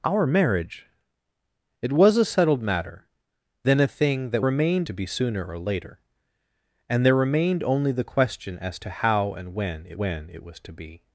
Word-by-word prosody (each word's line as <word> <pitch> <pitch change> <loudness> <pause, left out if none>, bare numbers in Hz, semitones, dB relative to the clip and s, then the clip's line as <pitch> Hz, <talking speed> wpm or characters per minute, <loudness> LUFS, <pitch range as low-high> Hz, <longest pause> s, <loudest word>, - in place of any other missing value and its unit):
"Our 205 -1 +2
marriage!" 130 - 0 1.0
It 125 +3 -2
was 200 +8 +7
a 230 - +5
settled 155 - +2
matter, 95 -5 -4 0.5
then 135 +3 +4
a 140 - +5
thing 135 -4 -1
that 120 +2 -1
remained 155 +7 +1
to 165 - -7
be 95 - -6
sooner 105 -2 -3
or 85 -1 -10
later; 90 +1 -6 0.9
and 120 +1 +1
there 130 0 +7
remained 155 +7 +1
only 135 +2 +1
the 125 -2 -3
question 100 -8 -2
as 95 0 -8
to - - -11
how 105 -3 0
and 90 -1 -12
when 90 -6 -5
it 85 +2 -16
when 85 -6 -5
it - - -16
was 85 -1 -16
to - - -16
be. 80 +1 -16
120 Hz, 185 wpm, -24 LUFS, 90-140 Hz, 1.0 s, was